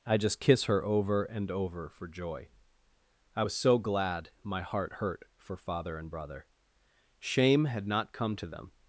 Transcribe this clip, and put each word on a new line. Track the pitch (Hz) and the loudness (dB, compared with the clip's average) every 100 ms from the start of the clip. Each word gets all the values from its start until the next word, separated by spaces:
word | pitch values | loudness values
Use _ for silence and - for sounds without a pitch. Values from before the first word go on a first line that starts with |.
I | - 110 | 2 2
just | 107 - | 2 2
kiss | - 127 | 6 6
her | - 101 | 6 0
over | 101 104 101 101 | 2 0 2 0
and | 98 110 95 | 0 -6 -4
over | 92 95 85 76 | -2 -4 -6 -12
for | - 87 | -12 -12
joy; | 87 85 73 - - _ _ _ _ _ _ _ | -8 -8 -8 -12 -20 _ _ _ _ _ _ _
I | - | -2
was | 107 - | -2 2
so | 131 123 | 4 4
glad | 107 98 95 85 85 _ | 4 0 0 -4 -8 _
my | 101 95 | -6 -6
heart | 90 101 90 | -2 -4 -4
hurt | - 101 - - _ | -4 -4 -4 -14 _
for | - 92 | -12 -10
father | - 85 85 80 | -6 -6 -4 -8
and | 80 | -8
brother. | 80 73 67 - _ _ _ _ _ _ _ | -10 -10 -12 -16 _ _ _ _ _ _ _
Shame | - - 131 143 | -4 2 4 4
had | 151 117 101 | 2 -2 -2
not | 107 107 | -2 -4
come | - 113 101 | -4 -4 -2
to | 87 | -8
them! | 78 - _ | -10 -16 _